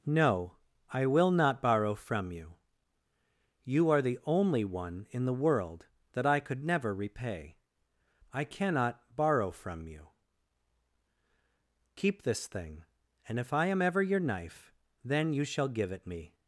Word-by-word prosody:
"No; 120 - +3 0.3
I 130 +1 0
will 165 +7 +5
not 140 -7 +4
borrow 110 -4 +3
from 105 -3 -4
you. 85 0 -14 1.1
You 155 +6 +3
are 150 -2 +6
the 125 -2 -2
only 160 - +3
one 90 +1 -8
in 125 0 -3
the 130 - +1
world 125 - 0 0.3
that 125 +2 -2
I 145 0 +5
could 140 -2 -7
never 160 - 0
repay. 100 -6 -8 0.8
I 140 +3 -2
cannot 120 -11 -2
borrow 150 -10 +2
from 80 -3 -11
you. 75 -1 -18 1.9
Keep 200 0 0
this 120 -3 -2
thing, 85 -4 -11 0.4
and 115 +2 -4
if 125 +3 -6
I 155 +4 +3
am 190 -1 +1
ever 180 +2 +3
your 195 0 +2
knife, 95 - -5 0.3
then 150 +4 +1
you 140 0 0
shall 140 -1 -1
give 110 -6 -3
it 95 - -11
me." 85 -3 -11
125 Hz, 150 wpm, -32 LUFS, 95-150 Hz, 1.9 s, are